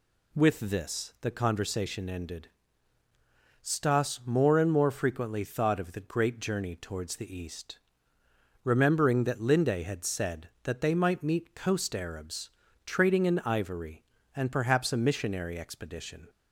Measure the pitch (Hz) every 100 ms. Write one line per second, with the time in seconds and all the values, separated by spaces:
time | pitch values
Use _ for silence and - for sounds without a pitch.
0 | _ _ _ 147 156 151 - 98 76 -
1 | - _ 123 - 120 107 101 113 95 -
2 | 92 92 85 85 - _ _ _ _ _
3 | _ _ _ _ _ _ - - 156 143
4 | 143 - 123 123 143 160 160 151 143 131
5 | 135 127 117 107 98 - 110 101 87 101
6 | 95 120 113 117 110 104 92 85 - 95
7 | 90 - 95 92 85 - - - _ _
8 | _ _ _ _ _ _ 131 120 139 160
9 | 143 123 120 107 117 160 147 92 85 92
10 | - - 98 80 80 _ - 127 151 170
11 | 180 180 147 165 - - 185 190 - 101
12 | 87 80 78 - - _ _ _ - -
13 | 185 185 180 175 117 110 95 87 82 80
14 | _ _ _ - 127 139 123 127 - 127
15 | 123 143 107 95 85 85 80 - 80 82
16 | - 80 85 _ _